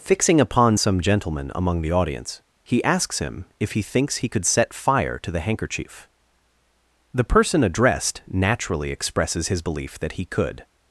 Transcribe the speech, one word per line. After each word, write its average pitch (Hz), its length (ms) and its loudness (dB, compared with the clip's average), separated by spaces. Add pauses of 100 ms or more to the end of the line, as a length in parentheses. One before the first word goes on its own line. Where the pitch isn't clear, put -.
Fixing 180 400 4
upon 117 380 4
some 95 240 2
gentleman 82 520 0
among 87 280 0
the 78 100 -2
audience: 78 500 -2 (220)
he - 220 0
asks 175 340 0
him 69 280 -8 (120)
if - 140 -4
he 110 80 0
thinks 131 360 -2
he - 120 -2
could 98 160 -2
set - 280 2
fire 85 460 0
to - 100 -8
the 82 120 -2
handkerchief. - 680 -6 (1040)
The 120 120 0
person 202 400 4
addressed 98 600 0
naturally 92 680 0
expresses - 580 -2
his 90 120 0
belief 73 400 -6
that 80 140 -6
he 90 120 -6
could. - 400 -4 (260)